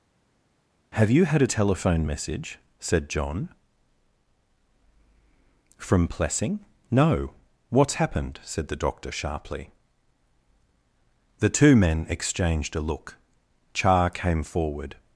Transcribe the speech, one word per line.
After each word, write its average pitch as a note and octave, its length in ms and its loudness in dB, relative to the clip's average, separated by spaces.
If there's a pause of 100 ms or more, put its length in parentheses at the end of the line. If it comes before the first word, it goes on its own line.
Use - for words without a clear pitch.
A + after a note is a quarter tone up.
(1000)
"Have G#2+ 100 4
you D#3 160 4
had D3+ 160 0
a B2+ 60 6
telephone F#2+ 600 0
message?" D2+ 540 -8 (220)
said D#2 300 -2
John. D#2+ 400 -6 (2250)
"From F2 300 2
Plessing? A2 580 -4 (240)
No. A#2+ 460 2 (340)
What's C3 320 2
happened?" C#2 420 -4
said - 260 -8
the - 120 -8
doctor C#2 300 -4
sharply. - 580 -10 (1700)
The G#2+ 80 4
two C#3+ 260 6
men E2 340 4
exchanged E2 680 -2
a D#2 40 -4
look. - 380 -8 (560)
Char F2+ 360 2
came E2 340 -2
forward. D2 500 -6 (200)